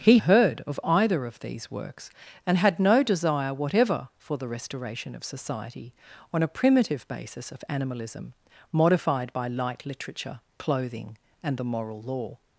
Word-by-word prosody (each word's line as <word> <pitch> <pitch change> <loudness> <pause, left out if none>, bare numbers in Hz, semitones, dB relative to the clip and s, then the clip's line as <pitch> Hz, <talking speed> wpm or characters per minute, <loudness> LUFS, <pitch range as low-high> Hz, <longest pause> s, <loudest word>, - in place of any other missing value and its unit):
He 230 +3 +10
heard 200 - +6
of 145 - -5
either 170 - +3
of 120 - -11
these - - -9
works, - - -10 0.4
and 180 0 +4
had 190 -1 +4
no 220 +8 +7
desire 155 - +1
whatever 160 - +2
for 150 -2 -6
the 130 -1 -7
restoration 120 -1 -7
of - - -14
society 120 -2 -8 0.4
on 165 -1 +1
a 160 - +3
primitive 245 - +3
basis - - -9
of - - -14
animalism, 125 - -6 0.4
modified 160 -7 +3
by 125 -1 -3
light 125 +1 -4
literature, 135 -2 -8 0.2
clothing, 120 -6 -4 0.3
and 140 -4 -2
the 125 - -5
moral 110 -2 -5
law. 125 -3 -6
135 Hz, 155 wpm, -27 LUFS, 120-175 Hz, 0.4 s, He